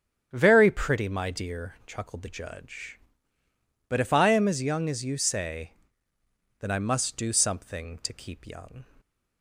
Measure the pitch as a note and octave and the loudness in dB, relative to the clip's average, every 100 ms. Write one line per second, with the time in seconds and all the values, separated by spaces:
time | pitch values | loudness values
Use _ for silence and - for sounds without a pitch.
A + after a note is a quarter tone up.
0 | _ _ _ B2+ F3 A3+ G#3+ - - B2+ | _ _ _ 2 8 10 8 4 -2 0
1 | G2 F#2+ F#2 F2+ F2+ E2+ E2+ - - - | 0 -2 -4 -4 -6 -8 -10 -14 -14 -12
2 | G#2 F2+ F2+ - E2 - - - - - | -10 -12 -12 -12 -12 -14 -16 -16 -16 -18
3 | _ _ _ _ _ _ _ _ _ - | _ _ _ _ _ _ _ _ _ -2
4 | B2 D3 F#3+ A3 G3+ D3 C3 D#3 D#3+ B2 | 2 4 6 4 2 0 -2 -2 -2 -4
5 | B2+ C#3 - A2 E2+ D#2+ E2 _ _ _ | -6 -2 -2 -2 -4 -8 -12 _ _ _
6 | _ _ _ _ _ _ G2+ G2 G#2 B2+ | _ _ _ _ _ _ -4 -2 0 0
7 | - - A2+ A2+ A2 F#2 - E2+ E2 E2 | -2 -4 -2 2 0 -2 -8 -10 -10 -10
8 | - - - F2 - - - B2+ C3 _ | -10 -10 -14 -14 -14 -16 -16 -20 -20 _
9 | _ _ _ _ | _ _ _ _